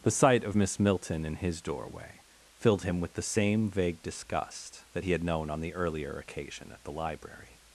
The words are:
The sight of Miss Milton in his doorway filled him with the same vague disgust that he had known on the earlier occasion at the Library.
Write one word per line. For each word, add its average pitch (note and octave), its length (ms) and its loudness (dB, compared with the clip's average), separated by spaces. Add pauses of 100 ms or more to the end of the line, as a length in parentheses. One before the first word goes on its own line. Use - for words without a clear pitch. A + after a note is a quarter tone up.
The A#2+ 60 4
sight B2+ 340 6
of G#2 140 0
Miss G2+ 240 2
Milton F2+ 460 2
in D#2 120 -4
his E2+ 240 -2
doorway - 640 -8 (320)
filled G#2+ 280 4
him F2+ 160 0
with E2+ 140 -4
the - 100 -4
same G#2+ 440 2
vague F2+ 360 -2
disgust - 880 -8
that F2 140 -6
he F#2 80 0
had E2 120 2
known D#2+ 260 0
on D#2 120 -4
the E2 120 -6
earlier D#2 440 -4
occasion - 560 -12
at - 100 -20
the - 80 -10
Library. D#2 720 -8 (120)